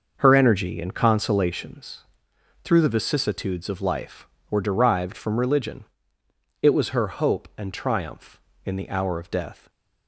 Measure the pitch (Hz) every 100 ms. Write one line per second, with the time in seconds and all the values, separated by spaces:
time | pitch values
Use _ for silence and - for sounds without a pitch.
0 | _ _ 135 135 127 98 92 92 87 -
1 | 117 107 - 101 90 - - - - -
2 | _ _ _ _ _ _ - 170 156 110
3 | - 143 - - 101 90 - 92 95 71
4 | - - - _ _ 107 101 98 123 92
5 | 92 - - 110 127 143 104 - - _
6 | _ _ _ _ _ _ 147 151 123 127
7 | 101 - 151 95 - - 98 - 135 110
8 | 80 - - - _ _ - 95 - 95
9 | 95 85 82 92 78 - _ _ _ _